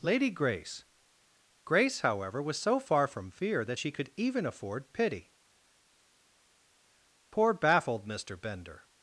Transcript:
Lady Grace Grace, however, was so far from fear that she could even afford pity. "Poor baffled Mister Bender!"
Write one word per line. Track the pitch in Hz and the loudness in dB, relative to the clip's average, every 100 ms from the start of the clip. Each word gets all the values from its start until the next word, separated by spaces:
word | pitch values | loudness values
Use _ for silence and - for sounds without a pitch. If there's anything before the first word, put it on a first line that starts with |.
Lady | 160 247 269 | 2 2 2
Grace | 180 139 92 - - _ _ _ _ _ _ _ _ | 2 0 0 -6 -14 _ _ _ _ _ _ _ _
Grace, | - 170 175 - | 2 4 4 2
however, | 131 104 95 120 | 0 0 -4 -4
was | 147 147 | -4 -2
so | 208 262 | 2 2
far | - 147 139 | 4 2 2
from | - 95 | -2 -10
fear | - 196 175 | -6 -2 -2
that | 110 123 | -2 -4
she | 151 | -4
could | 139 135 | -4 -8
even | - 247 254 | -2 -2 0
afford | 147 - 101 110 139 | -4 -6 -6 -6 -8
pity. | - 226 - - _ _ _ _ _ _ _ _ _ _ _ _ _ _ _ _ _ _ _ _ | -2 -2 -2 -12 _ _ _ _ _ _ _ _ _ _ _ _ _ _ _ _ _ _ _ _
"Poor | - 226 | 2 2
baffled | 190 151 170 139 113 104 | 4 4 4 2 -4 -4
Mister | 107 - 92 | -8 -8 -8
Bender!" | 110 95 87 78 _ _ | -8 -8 -12 -18 _ _